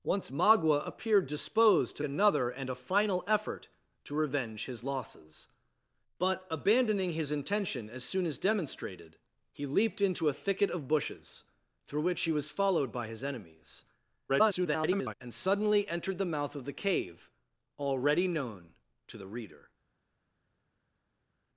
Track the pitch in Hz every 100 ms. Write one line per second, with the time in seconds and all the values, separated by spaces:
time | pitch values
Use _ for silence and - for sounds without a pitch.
0 | 147 196 - 139 190 220 160 147 156 -
1 | 220 208 139 147 - 220 226 175 123 -
2 | 147 143 208 151 123 131 131 104 - 190
3 | 214 185 - 214 - 95 - _ _ _
4 | - 147 151 135 117 107 - 117 123 135
5 | 117 - 78 - - _ _ _ _ _
6 | _ _ 185 180 - 160 151 240 226 202
7 | 185 160 143 147 139 208 202 123 107 123
8 | - 185 175 131 190 220 151 - 110 90
9 | 82 - _ _ _ - 139 156 226 -
10 | 196 180 160 131 - 190 196 170 135 151
11 | - 87 - - - _ _ _ - 147
12 | 165 165 165 151 143 - 196 175 131 123
13 | 110 113 135 131 87 80 - - - _
14 | _ _ - 139 214 185 180 151 160 190
15 | 135 208 123 - 185 202 208 208 202 170
16 | - 175 185 156 143 143 131 139 196 165
17 | 98 82 - _ _ _ _ - 143 135
18 | 139 156 185 165 127 98 85 _ _ _
19 | - 110 95 117 101 73 - _ _ _
20 | _ _ _ _ _ _ _ _ _ _
21 | _ _ _ _ _